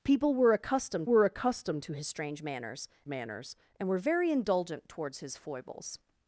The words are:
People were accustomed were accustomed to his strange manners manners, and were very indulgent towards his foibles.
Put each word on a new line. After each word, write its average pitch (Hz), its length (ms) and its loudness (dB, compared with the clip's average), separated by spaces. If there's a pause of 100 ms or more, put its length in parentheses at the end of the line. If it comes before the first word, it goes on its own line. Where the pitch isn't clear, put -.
People 277 300 4
were 254 180 6
accustomed 214 560 0
were 226 200 6
accustomed 196 600 0
to 170 100 -8
his 143 140 -8
strange 151 360 -8
manners 123 440 -8 (200)
manners, 117 460 -8 (240)
and 190 100 -2
were 190 80 2
very 330 340 2
indulgent 180 560 0
towards 143 320 -8
his 143 160 -10
foibles. - 640 -12 (280)